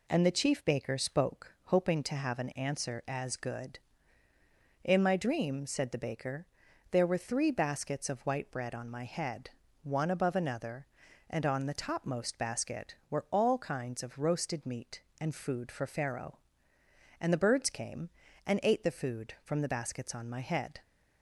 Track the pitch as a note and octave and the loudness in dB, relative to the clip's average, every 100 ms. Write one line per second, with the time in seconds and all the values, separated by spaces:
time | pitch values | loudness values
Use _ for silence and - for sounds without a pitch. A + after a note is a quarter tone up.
0 | _ E3 F3+ - C#4+ C#4+ - C#3 - C3+ | _ 6 6 6 2 4 2 2 0 -2
1 | - - B2 - - _ - F#3 F#3 D#3+ | 2 2 2 -2 -20 _ 4 4 4 0
2 | C3 C#3+ C#3 A#2+ B2+ - C3+ C#3+ - A#2 | 0 -2 -2 -2 -4 -4 -4 -2 -4 -6
3 | - C3 B2+ - B2+ A#2 B2+ - _ _ | -6 -6 -6 -6 -6 -6 -10 -14 _ _
4 | _ _ _ _ _ _ _ _ - F#3+ | _ _ _ _ _ _ _ _ 4 6
5 | F#3+ F#3+ G#3+ D#4+ D#3+ C3+ C#3 - B2+ B2 | 6 4 2 0 0 -2 -4 -2 -2 -2
6 | A#2+ A2+ B2+ C#3 F3+ _ - _ _ F3+ | -6 -6 -8 -8 -12 _ -20 _ _ 4
7 | F3 F3 - B3 D#4 B3 D3 D3 - C#3+ | 4 2 0 2 2 2 0 0 -4 -6
8 | - C3 - C#3 - - A#2+ A2+ A#2+ A#2+ | -4 -4 -2 -2 -4 -6 -6 -6 -8 -8
9 | B2 - C#3+ A2 - _ _ _ C#3+ C#3 | -8 -4 -4 -6 -12 _ _ _ -2 0
10 | D#3+ F3+ F3+ F#3 D#3+ A#2 A#2 B2 - _ | 2 2 2 2 0 -2 -6 -10 -14 _
11 | - - _ D#3+ D3 C3+ C3+ D3 - E4 | -20 -20 _ 0 2 2 0 -4 -4 -4
12 | E3 B2 - - A#2 A#2 - A2+ - - | -2 -4 -4 -4 -4 -2 -4 -6 -10 -18
13 | _ D3 - G3 A#3 B3+ - C#3 B2 B2 | _ -4 0 2 4 2 -2 -4 -4 -6
14 | B2 C3+ D3+ E3+ - D#3+ C3 A#2+ - - | -8 -2 2 2 0 -4 -4 -6 -8 -18
15 | _ _ D#3 - - B2 A#2+ - C#3 - | _ _ -4 -2 -4 -4 -6 -6 -4 -2
16 | C#3+ B2 D3+ - _ _ _ _ _ _ | -2 -4 -8 -14 _ _ _ _ _ _
17 | - - E3+ E3+ G3 C4+ - - A2 - | -20 -4 2 4 6 4 2 -6 -8 -8
18 | E3+ _ - - - G3+ - A3+ E3+ - | -10 _ -20 -12 0 2 4 4 2 0
19 | C3+ A2+ A2 - - D3+ C#3+ B2+ A#2 - | -4 -4 -8 -16 -2 -2 0 -2 -4 -8
20 | - A#2+ A#2 B2 B2 E3 - - _ _ | -8 -8 -6 -6 -2 -2 -2 -12 _ _
21 | _ _ | _ _